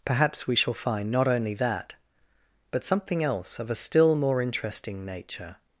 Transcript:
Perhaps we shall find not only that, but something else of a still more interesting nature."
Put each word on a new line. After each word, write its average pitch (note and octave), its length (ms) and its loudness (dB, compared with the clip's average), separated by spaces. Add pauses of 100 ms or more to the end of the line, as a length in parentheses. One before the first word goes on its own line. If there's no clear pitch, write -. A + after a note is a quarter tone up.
Perhaps C#3 420 2
we B2+ 80 2
shall - 180 2
find G#2+ 380 -2
not B2+ 160 4
only A#2 280 0
that, A2 380 -2 (760)
but C3 120 -2
something F#3 400 0
else A2+ 360 -2
of A2+ 100 -6
a A#2 60 0
still D#3+ 400 4
more C3+ 260 2
interesting G#2 640 -6
nature." F#2 520 -12 (220)